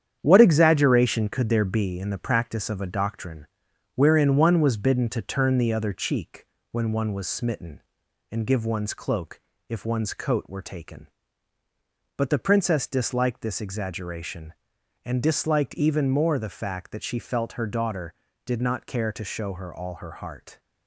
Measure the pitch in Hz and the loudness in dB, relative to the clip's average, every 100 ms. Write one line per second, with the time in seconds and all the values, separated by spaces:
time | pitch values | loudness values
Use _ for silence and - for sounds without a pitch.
0 | _ _ 135 196 226 151 160 156 143 123 | _ _ 6 8 10 8 6 6 6 6
1 | 123 - 107 - 113 110 98 110 98 90 | 4 0 -2 -2 2 2 2 0 -2 -2
2 | 98 98 - 120 117 110 - 98 95 98 | -4 -6 0 0 0 -6 -4 -6 -4 -2
3 | 101 - 87 80 73 _ _ _ _ - | -2 -4 -12 -12 -16 _ _ _ _ 2
4 | 147 156 143 139 160 175 147 107 131 123 | 4 6 4 4 4 4 4 2 2 2
5 | 120 - - - 131 131 117 110 104 95 | 0 -4 -4 0 2 2 2 0 -2 -4
6 | - 131 85 - _ _ _ 117 113 110 | -4 -4 -4 -16 _ _ _ -4 -2 0
7 | 110 98 92 - 120 107 82 69 _ _ | -2 -2 -6 -4 -4 -4 -10 -14 _ _
8 | _ _ _ 113 110 127 113 110 104 - | _ _ _ -4 0 0 0 -2 -4 -6
9 | - 107 80 - _ _ _ 113 113 113 | -4 -4 -4 -16 _ _ _ -6 -4 -2
10 | 110 - - 117 - 95 - 92 - - | -4 -6 -2 -2 -2 -12 -10 -12 -12 -16
11 | - _ _ _ _ _ _ _ _ _ | -18 _ _ _ _ _ _ _ _ _
12 | _ - 139 139 - 202 - 151 - 131 | _ -6 -2 0 2 2 4 0 0 -2
13 | - 123 127 - 113 - 101 98 95 87 | -2 0 -2 -2 -8 -6 -8 -6 -6 -6
14 | 87 85 82 85 80 - _ _ _ _ | -8 -8 -8 -12 -14 -16 _ _ _ _
15 | - 123 147 151 156 151 143 - 151 147 | -4 0 0 0 0 0 -2 0 0 2
16 | 139 135 165 143 104 - 104 92 - 107 | 0 2 0 0 -4 -6 -6 -6 -8 -10
17 | - 120 - 123 113 - 110 113 113 98 | -6 -6 -4 -4 -4 -4 -4 -2 -4 -4
18 | 85 _ _ _ - 120 123 120 - 123 | -8 _ _ _ -6 -2 -2 -4 -4 -4
19 | 110 - 107 - 104 87 90 - 90 87 | -2 -4 -8 -6 -6 -6 -10 -8 -8 -8
20 | 85 - 85 73 - - _ _ | -12 -10 -12 -12 -18 -20 _ _